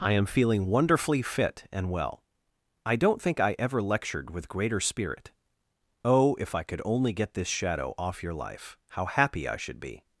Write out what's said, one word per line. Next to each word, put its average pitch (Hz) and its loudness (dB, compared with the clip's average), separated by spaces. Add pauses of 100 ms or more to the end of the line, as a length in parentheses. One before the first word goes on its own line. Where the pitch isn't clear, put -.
I 101 4
am 101 6
feeling 113 4
wonderfully 143 4
fit - -2
and 92 -2
well. 80 -4 (600)
I 113 0
don't 185 2
think 175 0
I 104 4
ever 127 0
lectured 98 -2
with 85 -8
greater 104 -2
spirit. - -4 (760)
Oh, 131 4
if - -4
I 85 -2
could - -6
only 117 2
get 104 -4
this 90 -2
shadow 76 -2
off 90 -4
your 85 -4
life, 58 -10 (100)
how 92 -4
happy 90 0
I 55 -4
should - -10
be! 65 -12 (160)